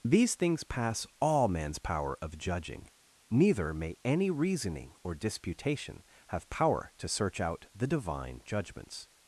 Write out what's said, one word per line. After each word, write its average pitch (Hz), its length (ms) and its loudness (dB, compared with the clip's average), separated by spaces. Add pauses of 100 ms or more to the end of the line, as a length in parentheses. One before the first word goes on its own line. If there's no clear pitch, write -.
These 208 300 6
things 170 300 2
pass 117 420 -2 (160)
all 143 260 4
man's 78 300 0
power 71 460 -2
of 80 120 -8
judging, 82 540 -6 (400)
neither 117 420 4
may 80 320 -4
any 180 280 2
reasoning 131 640 -2 (100)
or 90 100 -4
disputation 98 920 -4 (260)
have - 200 -6
power 147 480 0
to - 100 -8
search - 320 0
out 85 360 -2
the 110 120 -2
divine 71 600 -4
judgments. - 640 -6 (200)